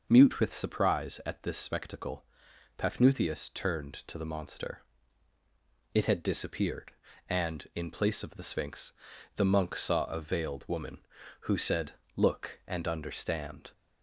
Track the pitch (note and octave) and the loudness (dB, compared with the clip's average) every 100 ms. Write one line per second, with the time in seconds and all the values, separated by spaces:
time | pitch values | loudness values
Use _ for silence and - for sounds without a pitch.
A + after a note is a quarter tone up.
0 | _ A#2+ C#3 - A2 - - - F#2+ D#2 | _ 10 10 6 -2 -2 -6 0 2 2
1 | D2 - - - F2 - - E2 - F2 | -2 -6 -8 -6 -4 -4 -2 -4 -6 -8
2 | C2 - _ _ - - _ - F2+ - | -6 -8 _ _ -20 -20 _ -4 -4 4
3 | B2+ C3+ E2+ D#2 - - F#2+ E2 C#2+ C#2 | 4 4 0 -2 -6 -4 -2 -2 -6 -12
4 | - D#2+ D#2+ D#2 D#2 - - - _ _ | -12 -8 -6 -6 -8 -8 -8 -10 _ _
5 | _ _ _ _ _ _ _ _ _ G#2+ | _ _ _ _ _ _ _ _ _ 0
6 | - F2+ G2 F2 D#2+ - F#2+ C2+ - _ | 2 0 2 0 0 -2 -2 -2 -12 _
7 | - - _ F#2 E2+ D#2+ - - E2+ - | -20 -20 _ -2 -2 -4 -8 -6 -6 0
8 | G#2+ - - - - - D2 - - _ | 0 0 -4 -6 -4 -4 -4 -6 -10 _
9 | - - - - G2 G2 F2+ - - E2 | -20 -20 -16 0 4 4 2 0 2 0
10 | - D#2+ D#2 E2+ D#2+ C#2 - E2+ C2+ C2+ | 0 -6 -4 -2 -2 -6 -6 -6 -6 -12
11 | _ - - - - G2+ - E2+ D#2 - | _ -20 -20 -10 -2 2 2 2 -2 -10
12 | _ - G2+ - - - - F2+ E2+ E2 | _ 2 2 2 -12 -14 -6 -4 -2 -4
13 | D#2 - - E2 D2 D2+ - _ _ _ | -4 -6 -4 -4 -6 -12 -18 _ _ _